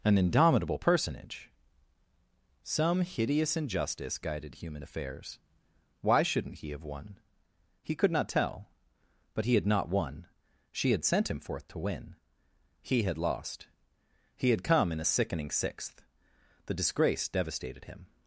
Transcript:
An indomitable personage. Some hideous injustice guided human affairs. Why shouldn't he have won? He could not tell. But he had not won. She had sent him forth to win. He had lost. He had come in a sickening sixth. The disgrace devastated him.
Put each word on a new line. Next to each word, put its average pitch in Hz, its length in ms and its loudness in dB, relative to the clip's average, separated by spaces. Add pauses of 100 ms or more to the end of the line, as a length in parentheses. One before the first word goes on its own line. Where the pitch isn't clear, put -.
An 104 140 6
indomitable 95 600 4
personage. - 720 0 (1120)
Some 170 380 0
hideous 151 540 0
injustice 90 640 -2
guided 76 380 -6
human 76 280 -8
affairs. 69 580 -8 (600)
Why 117 220 4
shouldn't - 380 -2
he 76 100 -8
have 73 160 -8
won? 73 320 -10 (680)
He 156 120 -4
could 185 160 4
not 147 180 0
tell. 101 380 -2 (680)
But - 100 -2
he 117 120 4
had 90 100 4
not 101 240 2
won. 80 360 -2 (460)
She 131 200 0
had 90 120 2
sent 202 260 0
him 71 100 -2
forth - 280 -8
to - 100 -10
win. 85 380 -6 (680)
He 123 200 2
had 90 160 0
lost. 78 500 -4 (680)
He 127 140 2
had 98 120 2
come 110 300 4
in 78 80 -2
a 78 40 -4
sickening 78 460 -2
sixth. - 540 -6 (640)
The 95 100 -2
disgrace 92 520 0
devastated 78 580 -4
him. - 220 -14 (180)